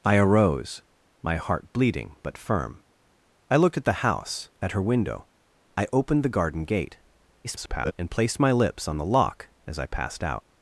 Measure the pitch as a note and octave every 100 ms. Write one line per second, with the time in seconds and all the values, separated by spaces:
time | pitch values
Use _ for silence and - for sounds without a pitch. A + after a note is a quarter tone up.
0 | G2+ G2+ G2 G#2+ G2+ C2+ - - _ _
1 | _ _ - D#2+ - E2+ - A#2+ B2+ D2
2 | G#1 - D2 - - G2+ A#1 - _ _
3 | _ _ _ _ _ C#3+ F3 D#3 B2 F#2+
4 | A#2+ G#1 - - - _ F#2 G2 G2 B2
5 | G2+ G1+ - _ _ _ _ - G2+ C3
6 | C3+ D3+ C#3 G#2 E2 D#2+ D#2+ G2+ D2+ -
7 | _ _ _ _ - - - - - -
8 | F2 - A2+ - C3+ B2 G#2 - - D2+
9 | D#2+ C3 - - - _ - D2+ C2 -
10 | B1 - E2 A1 _ _